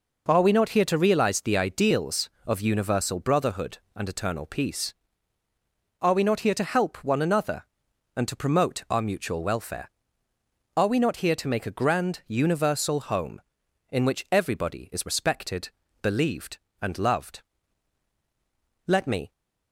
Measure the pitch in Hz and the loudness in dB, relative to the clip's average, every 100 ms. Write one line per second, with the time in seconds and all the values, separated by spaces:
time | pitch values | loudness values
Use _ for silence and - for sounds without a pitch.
0 | _ _ - 165 185 214 220 220 190 160 | _ _ 2 4 6 4 4 2 2 2
1 | 190 170 110 98 - 98 95 - 214 131 | 4 4 2 0 0 2 0 2 2 2
2 | 71 - - _ - 101 107 107 98 98 | 0 -6 -6 _ -4 0 0 0 2 0
3 | - 92 123 147 135 98 80 - _ - | 0 -4 0 2 0 -2 -8 -8 _ -8
4 | 98 - 98 82 76 - 123 - - - | -8 -4 -4 -4 -6 -4 -4 -4 -8 -8
5 | _ _ _ _ _ _ _ _ _ _ | _ _ _ _ _ _ _ _ _ _
6 | 180 185 202 214 220 190 190 254 220 - | 0 2 2 2 0 0 0 0 0 -4
7 | 135 135 160 208 - 80 _ _ _ _ | -2 0 2 0 -2 -8 _ _ _ _
8 | _ - 120 - 135 160 165 - - 113 | _ -4 -4 -2 0 2 2 -2 -2 -2
9 | 110 95 - 82 87 113 - 60 62 _ | 0 -4 -4 -4 -2 -4 -4 -12 -12 _
10 | _ _ _ _ _ _ _ - 202 247 | _ _ _ _ _ _ _ 0 2 2
11 | 240 - 175 160 143 117 104 - 131 175 | 0 2 0 0 0 -2 -4 0 0 2
12 | 180 175 _ 110 160 160 151 143 - 147 | -2 -6 _ 0 2 2 0 0 -2 -4
13 | - 101 73 50 _ _ _ _ _ 131 | -2 -4 -4 -12 _ _ _ _ _ 0
14 | 127 - - 196 175 147 85 67 60 - | 0 -2 0 0 0 -2 -4 -6 -10 -8
15 | - - 165 - - 90 - _ _ _ | -4 -2 -2 -4 -6 -8 -8 _ _ _
16 | 104 104 160 82 - - _ _ 101 90 | -2 0 -2 -4 -12 -18 _ _ -6 -2
17 | 110 98 - - _ _ _ _ _ _ | 0 0 -6 -20 _ _ _ _ _ _
18 | _ _ _ _ _ _ _ _ - 190 | _ _ _ _ _ _ _ _ 0 0
19 | 139 98 71 _ _ _ _ | 2 -4 -4 _ _ _ _